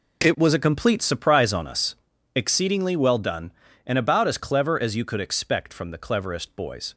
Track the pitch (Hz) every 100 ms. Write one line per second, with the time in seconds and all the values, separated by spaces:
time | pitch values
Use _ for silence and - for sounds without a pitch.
0 | _ _ 160 165 160 147 156 147 233 220
1 | - 135 - 147 117 95 73 58 - -
2 | _ _ _ 131 107 - 190 196 185 175
3 | 131 120 101 82 82 _ _ _ - 127
4 | 120 185 208 113 - 139 143 165 113 104
5 | 110 107 92 - - 120 - - 87 82
6 | - 107 95 85 - - 80 62 -